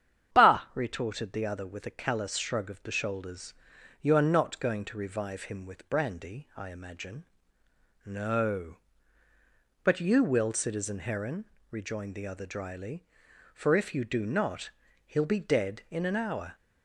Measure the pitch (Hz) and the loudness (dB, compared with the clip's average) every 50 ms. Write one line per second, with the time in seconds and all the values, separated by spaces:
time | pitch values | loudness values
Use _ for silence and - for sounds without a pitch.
0 | _ _ _ _ _ _ - 226 233 190 131 98 - - - 135 123 117 - - | _ _ _ _ _ _ 8 10 10 10 10 6 0 -10 -6 -4 -4 -4 -2 -4
1 | 123 110 101 - 117 98 98 110 110 104 104 98 98 92 98 101 - 110 _ - | -4 -4 -2 -4 -8 -6 -4 -4 -2 -2 -2 -4 -6 -8 -8 -8 -10 -10 _ -4
2 | - - 123 110 104 95 - - - - 127 113 98 98 98 - _ 113 104 - | -2 -2 0 0 -2 -4 -4 -6 -4 -2 -2 -2 -2 -4 -12 -12 _ -6 -4 -4
3 | - 104 98 95 92 90 90 90 - - - - - - - - - - - _ | -2 -2 -6 -6 -8 -10 -12 -12 -14 -16 -18 -20 -20 -20 -20 -20 -20 -20 -20 _
4 | - 139 156 151 147 156 170 165 127 - - - - 123 110 104 101 - - 107 | 4 6 6 6 6 6 6 4 4 2 -4 -2 -2 -2 -2 -2 -6 -6 -6 -6
5 | 101 95 95 107 104 98 98 95 - - 107 95 92 92 92 - - _ 135 151 | -6 -4 -2 -4 -4 -4 -6 -8 -8 -8 -8 -8 -8 -12 -14 -16 -6 _ 0 0
6 | 151 120 92 82 82 87 101 135 147 _ - - 98 92 90 87 90 90 90 92 | 0 -2 -4 -8 -10 -12 -12 -14 -14 _ -12 -12 -10 -10 -10 -12 -12 -14 -12 -12
7 | - 92 101 147 170 _ _ _ _ _ _ _ _ _ _ _ _ _ _ _ | -12 -12 -12 -14 -16 _ _ _ _ _ _ _ _ _ _ _ _ _ _ _
8 | _ 101 98 101 104 110 113 117 113 107 101 95 85 80 80 _ _ _ _ _ | _ -10 -6 -4 -2 0 2 2 2 2 0 -2 -6 -10 -14 _ _ _ _ _
9 | _ _ _ _ _ _ _ _ _ _ _ _ _ _ _ _ _ 190 180 - | _ _ _ _ _ _ _ _ _ _ _ _ _ _ _ _ _ 2 2 2
10 | 170 180 226 269 262 156 127 117 110 110 110 - - 123 107 104 98 104 101 95 | 2 4 4 4 6 6 4 4 4 2 0 -2 -4 -2 -4 -4 -4 -4 -6 -6
11 | 85 123 107 104 104 117 151 196 220 _ _ _ _ _ - 113 98 - 110 107 | -4 -4 -4 -2 -4 -4 -6 -8 -10 _ _ _ _ _ -10 -8 -6 -6 -6 -6
12 | 101 101 92 101 101 98 95 92 98 87 - 101 95 92 92 92 95 107 147 175 | -6 -8 -8 -8 -8 -8 -8 -8 -10 -8 -6 -6 -6 -6 -8 -8 -8 -8 -10 -10
13 | _ _ _ _ _ _ - - - - _ - - 147 156 196 202 - - 143 | _ _ _ _ _ _ -20 -20 -20 -20 _ 0 4 4 4 4 4 0 -2 -4
14 | 117 107 127 117 104 104 139 202 202 120 90 - - - _ _ _ _ _ _ | -2 0 -2 -2 0 0 0 0 0 -2 -4 -8 -12 -14 _ _ _ _ _ _
15 | _ _ - 151 151 151 214 202 160 - 147 120 98 98 98 - - _ 165 165 | _ _ 0 0 2 2 0 0 2 2 2 2 2 0 -6 -10 -14 _ -6 -4
16 | 180 180 190 220 226 214 160 104 87 87 - _ _ _ _ _ | -2 -2 -2 -2 -2 -2 -4 -4 -6 -8 -14 _ _ _ _ _